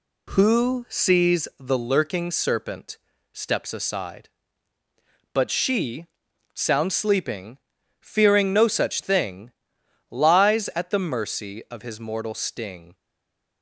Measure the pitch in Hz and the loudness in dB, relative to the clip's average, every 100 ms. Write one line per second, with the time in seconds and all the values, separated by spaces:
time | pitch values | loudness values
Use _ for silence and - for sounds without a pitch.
0 | _ _ - - 208 233 247 254 233 - | _ _ -2 4 4 4 2 -2 -6 -4
1 | - 180 175 175 - _ 131 127 120 139 | 2 4 4 2 -2 _ -2 -2 2 2
2 | 156 175 175 - - 113 - 95 - - | 2 -4 -4 -4 -2 -2 -4 -10 -12 -20
3 | _ _ _ - - 107 - 107 - 98 | _ _ _ -16 -4 -4 -2 -8 -6 -6
4 | 90 101 - _ _ _ _ _ _ _ | -8 -12 -20 _ _ _ _ _ _ _
5 | _ _ _ 135 127 - - 254 131 127 | _ _ _ 0 0 -2 0 0 -2 -6
6 | 170 _ _ _ _ - - 143 180 - | -14 _ _ _ _ -6 0 2 2 0
7 | 214 202 - 101 98 131 _ _ _ _ | 2 0 0 -8 -10 -18 _ _ _ _
8 | - - 208 202 196 196 226 - 120 - | -6 4 6 6 4 4 2 2 -2 -2
9 | - 190 110 92 117 _ _ _ _ _ | -2 0 0 -8 -16 _ _ _ _ _
10 | _ 120 156 175 208 220 202 170 180 202 | _ 2 4 6 4 2 -2 -6 -2 -2
11 | 180 123 107 - 101 101 - 117 120 107 | 0 -2 -4 -6 -8 -10 -12 -12 -10 -10
12 | 110 110 110 107 - - 107 90 85 - | -6 -6 -6 -6 -8 -6 -8 -10 -16 -20
13 | _ _ _ _ _ _ | _ _ _ _ _ _